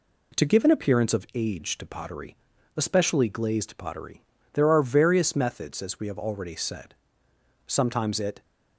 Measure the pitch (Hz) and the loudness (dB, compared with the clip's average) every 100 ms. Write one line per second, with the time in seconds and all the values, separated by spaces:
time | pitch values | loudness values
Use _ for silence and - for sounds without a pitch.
0 | _ _ _ - 147 220 302 311 - 120 | _ _ _ -2 4 4 6 4 4 2
1 | 113 107 - 123 113 90 76 - - - | 2 0 -4 -4 -4 -4 -8 -10 -10 -10
2 | 82 76 73 _ _ _ _ - - 185 | -10 -12 -14 _ _ _ _ -6 0 2
3 | 170 156 113 110 110 110 - - 87 78 | 2 2 0 0 -2 -2 -4 -10 -10 -10
4 | 76 - _ _ _ - 151 160 131 139 | -14 -18 _ _ _ 0 4 4 4 4
5 | 165 180 - 143 123 - 76 - 95 - | 4 4 2 0 -2 -4 -12 -10 -10 -8
6 | 104 98 110 101 87 82 - 73 - _ | -8 -6 -6 -6 -8 -8 -8 -10 -14 _
7 | _ _ _ _ _ _ - - 123 120 | _ _ _ _ _ _ -4 0 0 0
8 | 107 101 101 - _ _ _ | -2 -2 -4 -6 _ _ _